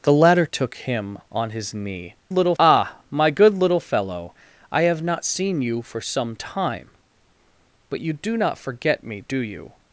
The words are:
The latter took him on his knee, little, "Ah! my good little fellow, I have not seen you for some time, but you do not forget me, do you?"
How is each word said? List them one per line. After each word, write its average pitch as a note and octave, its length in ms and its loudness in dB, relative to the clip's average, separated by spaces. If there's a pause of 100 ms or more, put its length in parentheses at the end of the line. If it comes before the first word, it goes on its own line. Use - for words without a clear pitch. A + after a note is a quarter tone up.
The C#3+ 100 6
latter E3 340 6
took - 280 -4
him G#2 420 -6 (140)
on A2+ 200 -2
his A2 240 -8
knee, F#2+ 400 -8 (140)
little, F3+ 300 2
"Ah! D3 340 4 (160)
my D#3 200 2
good G3+ 240 6
little F3+ 260 2
fellow, F#2 540 -4 (360)
I D#3+ 120 0
have E3+ 200 2
not E3+ 220 -4
seen F#3+ 380 -2
you A#2 200 -2
for A#2 200 -10
some A#2 340 -4
time, - 520 -6 (1000)
but - 140 -6
you D#3+ 100 -4
do G#3+ 240 -4
not G3+ 220 -2
forget C3+ 440 -4
me, G#2 240 -10
do C3+ 120 -4
you?" G2 340 -8 (220)